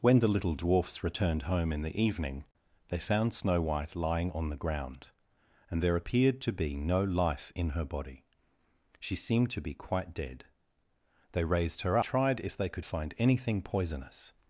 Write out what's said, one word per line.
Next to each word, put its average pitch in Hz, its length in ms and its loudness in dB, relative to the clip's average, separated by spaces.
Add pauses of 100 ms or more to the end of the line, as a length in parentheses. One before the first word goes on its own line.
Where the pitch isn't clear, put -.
When 127 160 8
the 113 100 6
little 98 280 2
Dwarfs 87 480 2
returned 80 400 0
home 82 280 0
in 76 120 -2
the 80 180 -4
evening 76 440 -2 (420)
they 85 100 -4
found 107 380 0
Snow 90 260 2
White 76 340 -2
lying 85 360 0
on 80 180 -4
the 73 80 -6
ground, 69 540 -6 (580)
and 85 120 0
there 85 140 4
appeared 127 460 2
to - 100 -2
be 78 240 2
no 82 280 2
life 87 500 0
in 82 240 0
her 82 80 0
body; 69 400 -8 (760)
she - 160 -4
seemed 117 360 2
to - 100 -4
be 76 140 -6
quite 92 400 -6
dead. 65 300 -8 (880)
They 87 100 2
raised 85 380 0
her 92 180 2
tried 131 380 0
if - 180 -6
they 95 140 -2
could - 160 -8
find 78 340 -6
anything 120 440 2
poisonous. 80 720 -6 (160)